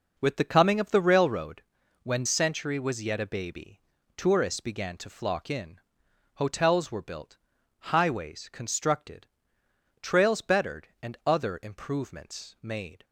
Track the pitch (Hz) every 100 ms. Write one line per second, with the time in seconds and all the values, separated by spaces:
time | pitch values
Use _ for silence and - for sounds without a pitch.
0 | _ _ 139 - - 165 180 208 208 202
1 | 175 185 170 104 78 - _ _ _ _
2 | 127 123 123 - 160 160 147 143 131 117
3 | 107 107 104 101 87 82 - - _ _
4 | _ - 180 196 104 - 120 107 95 87
5 | 104 - 110 85 - 143 82 90 _ _
6 | _ _ _ - 139 - 165 175 151 107
7 | 90 80 - _ _ _ _ _ - 160
8 | 175 110 78 82 - - 120 - 156 147
9 | - - _ _ _ _ _ _ _ _
10 | - 180 208 220 - 190 113 76 _ _
11 | 120 117 - 165 123 87 107 101 - 139
12 | 127 80 78 - - _ 113 107 90 95
13 | _